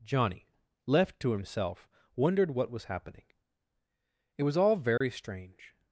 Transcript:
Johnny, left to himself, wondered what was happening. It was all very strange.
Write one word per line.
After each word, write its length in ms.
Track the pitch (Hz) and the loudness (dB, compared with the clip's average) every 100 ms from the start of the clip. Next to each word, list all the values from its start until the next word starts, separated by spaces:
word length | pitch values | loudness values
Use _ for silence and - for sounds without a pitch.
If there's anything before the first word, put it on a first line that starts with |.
Johnny, 440 | 117 135 113 92 _ _ _ _ | -2 0 0 -2 _ _ _ _
left 340 | - 151 190 - | 2 2 2 0
to 140 | 131 | -2
himself, 560 | 104 95 - 90 90 _ _ _ | -2 -4 -4 -4 -6 _ _ _
wondered 360 | - 147 190 180 | 0 2 2 0
what 200 | 123 113 | 0 -4
was 140 | 113 | -6
happening. 400 | - 92 - - _ _ _ _ _ _ _ _ _ _ _ - | -8 -8 -8 -20 _ _ _ _ _ _ _ _ _ _ _ -2
It 80 | |
was 140 | 143 151 | 0 4
all 180 | 202 214 | 4 4
very 340 | 120 117 131 | 2 0 0
strange. 640 | - - 95 92 _ - _ _ | -4 -12 -12 -12 _ -20 _ _